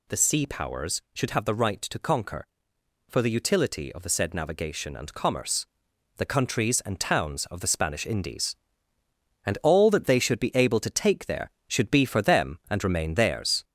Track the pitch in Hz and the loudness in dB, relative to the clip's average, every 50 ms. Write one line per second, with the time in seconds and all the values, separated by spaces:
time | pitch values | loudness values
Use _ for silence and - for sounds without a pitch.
0 | _ _ 104 101 - - - 151 139 - - - 76 64 64 64 71 85 - - | _ _ 0 2 2 2 2 0 0 -2 -4 -8 -6 -6 -6 -6 -4 -4 -4 -6
1 | _ _ _ - - 117 - 143 113 - 107 110 117 110 101 - - - - 117 | _ _ _ -4 -4 -2 -2 -2 0 0 0 2 0 0 0 -4 -8 -8 -8 -6
2 | - - 160 127 98 - - 73 - _ _ _ _ _ _ _ _ _ _ _ | -2 0 0 0 -2 -6 -10 -10 -10 _ _ _ _ _ _ _ _ _ _ _
3 | _ _ - 127 117 120 110 - - - 202 185 143 - - - 73 65 67 71 | _ _ 0 0 2 2 0 0 0 2 2 2 2 0 -2 -8 -10 -10 -10 -10
4 | - 85 - - 95 82 - 87 78 76 82 - 82 78 78 - - - 69 55 | -6 -4 -2 -2 -2 -2 -2 -6 -6 -6 -6 -6 -6 -6 -6 -8 -8 -8 -10 -10
5 | 69 - - - - 165 104 69 - - - - - _ _ _ _ _ _ _ | -12 -12 -10 -2 -2 -2 -2 -2 -4 -4 -4 -4 -6 _ _ _ _ _ _ _
6 | _ _ _ - 98 - - 139 123 - - 127 110 113 120 - - 101 95 - | _ _ _ -6 -4 0 2 0 0 0 0 -2 0 0 0 -2 -2 -4 -6 -6
7 | - - 175 135 85 76 71 69 - - - 87 - - - - 92 78 71 73 | -2 0 0 0 0 -2 -6 -8 -8 -8 -8 -6 -4 -4 0 0 -2 -2 -2 -6
8 | - - 110 101 85 71 57 - - - - _ _ _ _ _ _ _ _ _ | -4 -2 -2 -2 -2 -4 -6 -6 -6 -6 -6 _ _ _ _ _ _ _ _ _
9 | _ _ _ _ _ _ _ _ _ 101 104 - - 151 175 196 208 220 208 170 | _ _ _ _ _ _ _ _ _ -4 -4 2 4 6 6 8 8 6 6 4
10 | 120 - 131 127 - - 127 - 131 - - 127 127 120 120 107 - 113 _ - | 4 4 4 4 4 0 0 0 0 0 2 2 4 4 2 0 0 -2 _ 2
11 | - 214 190 - - - 78 - - - _ _ _ _ - - 113 - - 143 | 2 2 2 2 -2 -6 -6 -6 -6 -10 _ _ _ _ 0 0 2 4 4 4
12 | 135 - - 113 101 - 180 110 71 65 76 - _ - 104 101 - 95 90 82 | 4 4 0 0 4 4 4 4 2 0 -8 -14 _ -4 -4 0 0 0 0 0
13 | 80 80 82 104 113 95 69 55 - - - - - _ | 0 0 2 2 2 2 0 -2 -2 -2 -2 -4 -4 _